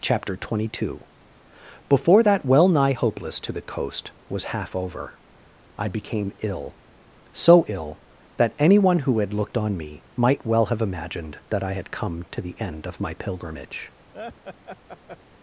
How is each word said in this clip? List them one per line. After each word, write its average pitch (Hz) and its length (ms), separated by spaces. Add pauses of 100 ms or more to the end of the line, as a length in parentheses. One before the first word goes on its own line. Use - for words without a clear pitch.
CHAPTER 104 340
twenty 107 460
two 71 240 (800)
Before 175 360
that 202 200
well 139 240
nigh 143 260
hopeless 101 500
to - 100
the - 100
coast - 520 (160)
was 98 260
half 98 180
over 92 460 (580)
I 101 120
became 104 500
ill 80 380 (560)
so 170 340
ill 78 320 (380)
that 117 200
anyone 185 420
who 127 200
had 101 140
looked 104 240
on 107 180
me 76 280 (120)
might 123 300
well 113 220
have 113 140
imagined 82 580 (100)
that 98 140
I 95 100
had 95 180
come 85 400
to - 80
the 90 220
end 80 260
of 90 140
my 80 120
pilgrimage. 82 800 (1500)